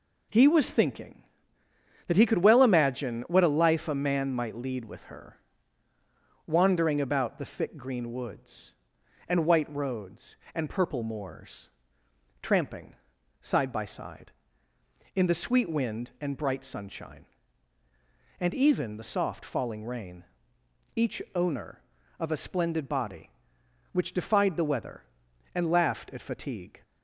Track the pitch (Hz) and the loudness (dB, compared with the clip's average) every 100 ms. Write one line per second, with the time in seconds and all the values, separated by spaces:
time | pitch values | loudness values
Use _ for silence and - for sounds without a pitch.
0 | _ _ _ 214 277 330 - - 160 117 | _ _ _ 6 8 6 4 2 0 -2
1 | 90 - _ _ _ _ _ _ _ _ | -16 -18 _ _ _ _ _ _ _ _
2 | - 170 226 190 190 240 254 175 139 127 | 2 4 6 6 8 8 8 6 4 0
3 | 131 117 123 175 175 147 165 160 - 139 | -4 -4 2 4 4 4 4 2 0 -2
4 | 139 139 135 127 117 107 131 131 110 92 | 0 0 -2 -2 -4 -4 -4 -6 -6 -14
5 | - 71 73 - _ _ _ _ _ _ | -14 -16 -18 -20 _ _ _ _ _ _
6 | _ _ _ _ - 160 190 175 160 147 | _ _ _ _ 0 4 4 4 2 0
7 | 131 139 120 - 139 - 165 160 123 123 | 0 0 -2 -4 -12 -6 -6 -6 -8 -6
8 | 120 123 120 104 - - - _ _ _ | -6 -6 -8 -10 -18 -20 -20 _ _ _
9 | _ _ - 180 160 165 151 147 139 117 | _ _ -4 -2 2 2 2 -6 -4 -6
10 | 95 107 - - - - 156 - 175 135 | -8 -16 -20 -20 -10 -8 -6 -2 0 0
11 | 113 110 95 87 98 - - _ _ _ | -4 -6 -8 -12 -16 -20 -20 _ _ _
12 | _ _ _ _ - 190 151 90 85 - | _ _ _ _ 0 0 0 -10 -16 -20
13 | _ _ _ _ - 165 135 117 104 - | _ _ _ _ -2 0 0 -4 -6 -10
14 | 90 85 - _ _ _ _ _ _ _ | -14 -14 -20 _ _ _ _ _ _ _
15 | _ - 180 - - 247 214 151 123 107 | _ 0 2 0 2 0 2 -2 -2 -4
16 | 123 _ 143 135 143 131 - 110 101 - | -8 _ -8 -2 -2 -2 -6 -10 -10 -12
17 | - 76 - _ _ _ _ _ _ _ | -16 -18 -20 _ _ _ _ _ _ _
18 | _ _ _ _ 175 220 285 196 113 107 | _ _ _ _ -4 2 2 2 -2 -6
19 | 110 190 147 98 - 151 123 107 110 123 | -6 -2 -2 -4 -6 -2 -2 -4 -6 -6
20 | 95 90 - _ _ _ _ _ _ - | -8 -12 -18 _ _ _ _ _ _ -2
21 | 226 - - 175 175 131 85 - _ _ | -2 -2 -6 -2 -2 -2 -8 -16 _ _
22 | _ _ 156 156 - 185 170 160 139 143 | _ _ -4 -4 -4 -2 0 -2 -2 -4
23 | 110 87 - _ _ _ _ _ _ 180 | -4 -8 -18 _ _ _ _ _ _ -4
24 | 185 185 - 202 202 156 151 127 104 - | -2 -4 0 2 2 0 0 -2 -4 -16
25 | _ _ _ _ _ 175 170 175 156 113 | _ _ _ _ _ -2 2 2 2 -2
26 | - 160 - 127 143 113 87 - _ _ | -8 -12 -8 -8 -6 -6 -10 -18 _ _